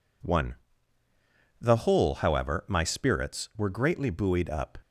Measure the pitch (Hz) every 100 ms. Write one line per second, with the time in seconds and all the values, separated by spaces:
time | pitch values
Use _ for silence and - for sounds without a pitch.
0 | _ _ - 87 64 - _ _ _ _
1 | _ _ _ _ _ _ 117 117 190 190
2 | 82 67 90 69 65 76 - 92 82 -
3 | 135 78 65 - - - 104 95 143 -
4 | 139 82 98 90 85 76 64 - _